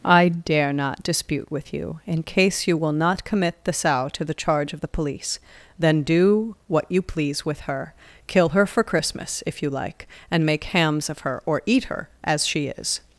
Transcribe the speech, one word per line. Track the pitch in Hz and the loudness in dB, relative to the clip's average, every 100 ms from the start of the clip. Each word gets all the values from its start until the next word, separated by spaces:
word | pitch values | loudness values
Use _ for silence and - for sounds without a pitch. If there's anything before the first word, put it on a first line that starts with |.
"I | - 175 180 | 6 6 6
dare | 170 165 151 143 | 2 0 0 2
not | 143 139 - | 0 -2 -4
dispute | - 165 - 147 - | -4 -4 -2 -6 -4
with | 143 - | -8 -6
you. | 151 156 160 - | -8 -8 -10 -4
In | 160 | -4
case | 160 - 190 - - | -2 2 2 2 -2
you | |
will | 165 160 | 0 0
not | 151 165 185 | 2 2 0
commit | - 214 175 - | -2 0 0 -2
the | - | -4
sow | - 165 131 135 | 0 0 0 -2
to | - | -6
the | 156 | -6
charge | 156 - 151 147 | -4 0 0 -2
of | 147 | -6
the | 160 | -6
police, | - 147 - - - - - - - | -4 -4 -6 -8 -10 -12 -20 -20 0
then | 165 156 | 4 4
do | 143 165 190 214 226 202 _ | 4 4 6 4 0 -10 _
what | 156 - | -2 2
you | 180 | -2
please | 180 165 147 147 | -2 -4 -2 -2
with | 160 147 | -6 -6
her: | - 135 156 _ - - - | -6 -8 -8 _ -20 -20 0
kill | 190 170 | 2 4
her | 185 | 4
for | 202 - | 2 0
Christmas, | 220 165 - - - - | 0 0 -2 -8 -10 -8
if | - - | -8 -6
you | 143 | -6
like, | 135 - - - - - | -4 -8 -10 -20 -20 -2
and | 170 156 | 2 2
make | 151 | 0
hams | - 180 156 151 - | 0 2 2 2 -4
of | - | -6
her, | 143 127 - | -6 -4 -2
or | 147 - | -2 2
eat | 254 | 2
her | - - 151 _ | 2 -8 -10 _
as | - 151 - | -2 -2 0
she | 156 143 - | -2 -4 -6
is. | - - _ | -6 -6 _